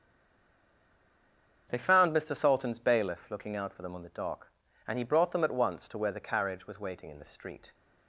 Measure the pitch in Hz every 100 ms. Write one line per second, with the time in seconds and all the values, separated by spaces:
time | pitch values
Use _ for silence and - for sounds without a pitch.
0 | _ _ _ _ _ _ _ _ _ _
1 | _ _ _ _ _ _ _ 123 - 185
2 | 175 156 - 139 147 131 123 117 - 117
3 | 98 85 - 104 107 104 98 - 90 90
4 | 87 - 90 76 - _ _ _ - 120
5 | 120 151 170 175 156 127 110 85 - 107
6 | 107 98 - 113 98 92 - 101 98 90
7 | 80 73 71 - 98 69 - _ _ _